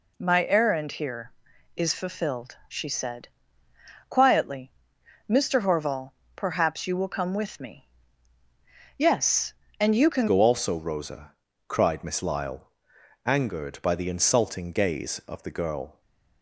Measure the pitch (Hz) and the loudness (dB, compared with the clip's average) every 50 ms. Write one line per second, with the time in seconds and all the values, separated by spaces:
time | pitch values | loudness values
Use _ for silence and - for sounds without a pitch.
0 | _ _ _ _ 180 180 180 180 - - 202 214 233 226 180 156 151 147 - - | _ _ _ _ 0 2 2 2 2 4 4 4 4 4 2 0 -2 -6 -6 -6
1 | 156 135 120 117 117 - - _ _ _ _ - _ _ - - 170 156 - - | -6 -6 -6 -8 -12 -14 -20 _ _ _ _ -20 _ _ -4 -2 -2 -2 -2 -4
2 | - 185 - - 175 151 131 123 120 127 - - - _ - - - 143 - - | -6 -8 -4 -4 -4 -2 -2 -4 -8 -12 -18 -20 -20 _ -10 -8 -8 -6 -6 -6
3 | - 123 120 120 - - _ _ _ _ _ _ _ _ _ _ - - - - | -6 -6 -8 -10 -14 -20 _ _ _ _ _ _ _ _ _ _ -20 -20 -20 -20
4 | _ _ - 247 269 269 220 165 151 - 139 131 127 - _ _ _ _ _ _ | _ _ 4 6 6 8 6 4 2 0 -8 -10 -10 -16 _ _ _ _ _ _
5 | _ - - _ _ - 208 277 285 - - 247 196 196 175 160 151 147 139 131 | _ -20 -20 _ _ 2 2 2 2 4 0 2 4 4 2 2 2 0 -2 -2
6 | 131 135 _ _ _ _ _ - - 180 160 175 165 160 - - - 185 180 180 | -6 -12 _ _ _ _ _ -4 -4 -4 2 2 2 2 0 -2 -4 -4 -2 -2
7 | 190 185 - - 180 180 190 208 214 202 - - 131 113 - - _ _ _ _ | -2 -4 -2 -4 -2 -2 -2 -4 -4 -6 -8 -12 -14 -14 -14 -18 _ _ _ _
8 | _ _ _ _ _ _ _ _ _ _ _ _ _ _ _ - - - _ - | _ _ _ _ _ _ _ _ _ _ _ _ _ _ _ -20 -20 -20 _ 2
9 | 285 330 151 135 - - - - - - - _ _ _ _ _ 214 214 214 220 | 4 4 4 4 0 -2 -2 -2 -4 -6 -12 _ _ _ _ _ 2 2 4 4
10 | 285 330 - 262 233 214 98 95 104 117 123 - - - 87 82 78 82 78 76 | 4 4 4 2 2 2 4 6 6 6 4 2 0 -4 -4 -2 -4 -4 -6 -6
11 | 73 - - 64 73 - _ _ _ _ _ _ _ _ - - 101 85 80 78 | -6 -10 -12 -14 -16 -20 _ _ _ _ _ _ _ _ 2 2 4 2 2 -2
12 | - 80 - - 92 85 76 73 71 67 65 - - _ _ _ _ _ _ - | -6 -8 -6 -4 -4 -2 -2 -2 -4 -6 -8 -10 -16 _ _ _ _ _ _ -20
13 | - _ _ _ _ 120 135 143 135 107 92 80 73 69 - - - 90 87 85 | -20 _ _ _ _ 0 0 2 0 -2 -4 -6 -6 -8 -10 -2 0 0 0 2
14 | 90 90 90 90 - - - 123 110 - - 95 87 87 85 - 101 92 80 67 | -2 -4 -2 0 2 4 4 4 2 2 -4 -8 -8 -4 0 0 2 2 0 -2
15 | 58 - - - _ - - - - - 76 - 85 80 76 69 67 67 _ _ | -6 -8 -8 -10 _ -12 -14 -10 -10 -8 -6 -4 -4 -2 -4 -6 -8 -10 _ _
16 | _ _ _ _ _ _ _ _ | _ _ _ _ _ _ _ _